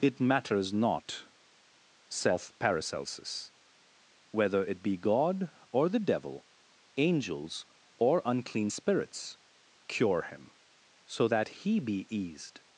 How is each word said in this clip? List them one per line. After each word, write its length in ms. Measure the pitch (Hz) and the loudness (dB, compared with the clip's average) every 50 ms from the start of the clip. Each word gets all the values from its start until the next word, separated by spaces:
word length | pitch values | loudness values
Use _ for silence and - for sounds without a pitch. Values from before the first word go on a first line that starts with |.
It 180 | 143 139 123 - | 4 2 4 4
matters 540 | 127 127 135 135 - - 107 101 98 95 101 | 2 4 4 2 2 2 2 2 2 2 2
not, 540 | 104 117 110 85 76 - - - - - - _ _ _ _ _ _ _ _ _ _ _ _ _ _ _ _ | 2 2 2 2 0 -4 -8 -12 -12 -14 -18 _ _ _ _ _ _ _ _ _ _ _ _ _ _ _ _
saith 440 | - - - 110 90 90 - - - | -10 0 2 2 2 2 -2 -10 -8
Paracelsus, 920 | _ 123 110 92 80 78 - - 71 71 - - - - - - - - - _ _ _ _ _ _ _ _ _ _ _ _ _ _ _ _ | _ 0 0 2 0 -2 -4 -6 -6 -8 -8 -12 -12 -12 -12 -12 -12 -12 -16 _ _ _ _ _ _ _ _ _ _ _ _ _ _ _ _
whether 340 | - 107 107 98 95 98 | 0 2 2 4 4 2
it 180 | 95 98 98 92 | 2 0 -4 -4
be 140 | - 104 98 | -2 -2 -2
God 560 | 87 - 107 104 123 147 175 190 190 190 160 - - - _ | 0 2 2 4 4 2 2 0 -2 -4 -6 -8 -18 -16 _
or 160 | - 123 151 180 | 0 2 2 2
the 100 | 196 247 | 2 0
devil, 460 | 202 165 104 76 71 71 67 - - _ _ _ _ _ _ _ _ _ _ | 0 0 0 0 -2 -8 -12 -12 -16 _ _ _ _ _ _ _ _ _ _
angels, 680 | 135 143 175 180 147 113 92 80 71 76 82 - - - _ _ _ _ _ _ | 0 2 2 2 0 0 -2 -6 -6 -6 -10 -10 -12 -14 _ _ _ _ _ _
or 260 | _ 113 127 160 180 - | _ 2 4 4 2 2
unclean 460 | 120 123 127 120 - - 113 107 104 | 0 -2 -2 -4 -4 -2 -2 -2 -2
spirits 680 | - - _ - 196 170 - - - - - - - - _ _ _ _ _ _ _ _ _ | -2 -2 _ 0 2 2 0 -4 -10 -14 -14 -14 -16 -18 _ _ _ _ _ _ _ _ _
cure 340 | - - - 127 104 92 82 | -10 0 2 2 4 2 0
him, 300 | - - 76 69 65 - _ _ _ _ _ _ _ _ _ _ _ | -2 -6 -14 -16 -18 -20 _ _ _ _ _ _ _ _ _ _ _
so 200 | - - - 123 | -14 0 2 2
that 220 | 110 117 110 107 - - - | 4 4 2 0 -2 -6 -6
he 160 | - 196 220 | -2 0 0
be 300 | 214 139 113 101 95 87 - | 0 0 -2 -4 -4 -4 -4
eased. 520 | 110 104 92 85 78 73 - - _ - _ _ _ | -4 -4 -4 -4 -8 -12 -16 -18 _ -20 _ _ _